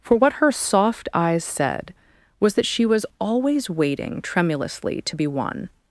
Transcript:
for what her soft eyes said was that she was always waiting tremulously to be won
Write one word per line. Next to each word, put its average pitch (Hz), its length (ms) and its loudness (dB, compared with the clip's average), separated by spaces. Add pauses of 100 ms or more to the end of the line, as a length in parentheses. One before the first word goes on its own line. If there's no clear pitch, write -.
for - 140 4
what 262 180 4
her 302 180 4
soft - 600 0
eyes 170 300 2
said - 500 -4 (460)
was 208 160 2
that 233 100 2
she - 200 0
was 220 200 2 (140)
always 254 500 0
waiting 156 520 -2
tremulously - 840 -2
to - 120 -6
be 156 120 0
won 139 420 -4 (200)